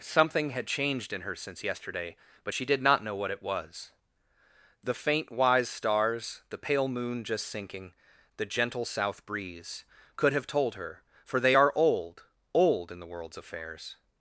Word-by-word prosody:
Something 155 -2 +3
had 125 -2 -5
changed 140 -6 -1
in - - -4
her - - -6
since - - -9
yesterday, 85 -1 -5 0.3
but - - -4
she 130 - -2
did 140 0 +2
not 140 -3 +6
know 105 -2 -5
what 100 0 -3
it - - -6
was. - - -6 0.9
The 125 - -2
faint 150 0 0
wise 125 0 +4
stars, 110 +1 0
the - - -8
pale 140 -3 +1
moon 120 -2 -4
just 110 0 -2
sinking, 95 -3 -9 0.4
the - - -2
gentle 120 +2 -1
south 100 -2 -2
breeze 95 -5 -7 0.3
could 145 - +4
have 145 -3 -1
told 140 -5 0
her, - - -10 0.2
for 130 - 0
they 130 +1 +7
are 140 +1 +8
old, 85 - +2 0.3
old 85 - +4
in 90 - -11
the 85 - -13
world's 85 -2 -11
affairs. 80 0 -10
120 Hz, 175 wpm, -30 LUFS, 100-135 Hz, 0.9 s, are